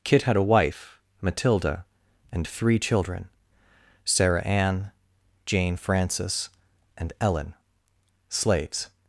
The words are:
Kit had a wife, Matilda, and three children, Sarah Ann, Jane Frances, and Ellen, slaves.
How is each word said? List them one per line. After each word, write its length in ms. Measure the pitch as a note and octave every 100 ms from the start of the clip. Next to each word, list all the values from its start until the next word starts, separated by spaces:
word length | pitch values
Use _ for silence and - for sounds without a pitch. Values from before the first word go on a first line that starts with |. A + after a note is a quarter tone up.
Kit 200 | - C#3
had 120 | -
a 80 | G#2
wife, 560 | G2 A2 D2+ - - - _ _
Matilda, 640 | F#2 - C3 G#2 D#2+ D#2+ - _ _ _ _
and 160 | F2 D#2
three 320 | - A2+ A2+
children, 500 | - A2 F2+ F2+ F2+ _ _ _ _ _ _ _
Sarah 380 | - - F#2 F2
Ann, 480 | - G2 F#2+ F#2+ G2+ _ _ _ _ _
Jane 300 | - G2 F2+
Frances, 760 | F2 - F#2+ F2+ - F#2 - - _ _ _ _ -
and 160 | E2 -
Ellen, 340 | G#2+ E2 D2+ - _ _ _ _ _ _ _
slaves. 640 | - A2+ E2+ C#2+ - - _